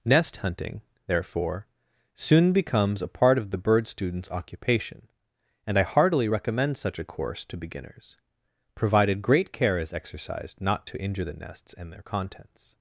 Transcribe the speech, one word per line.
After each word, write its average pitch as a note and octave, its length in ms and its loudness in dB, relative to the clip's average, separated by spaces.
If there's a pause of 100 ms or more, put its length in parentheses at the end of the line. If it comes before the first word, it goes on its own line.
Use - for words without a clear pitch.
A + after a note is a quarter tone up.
Nest C#3+ 320 4
hunting, - 440 -4 (260)
therefore, E2+ 600 -2 (480)
soon F3 380 4
becomes G#2 480 2
a - 60 -4
part B2+ 300 4
of G#2 140 -4
the G2 60 -4
bird A2 300 2
student's F2+ 440 -6
occupation, - 800 -4 (580)
and G2+ 100 2
I G2 60 6
heartily D3 460 4
recommend A#2+ 500 0
such - 220 -4
a - 40 -6
course - 420 -8
to - 120 -10
beginners, - 580 -12 (600)
provided G#2 460 2
great D3+ 300 2
care G2+ 260 0
is E2 140 -4
exercised - 680 -10
not F#2+ 260 0
to - 160 -10
injure F#2+ 240 -4
the F2 80 -8
nests - 400 -16
and E2+ 180 -14
their - 120 -18
contents. - 760 -8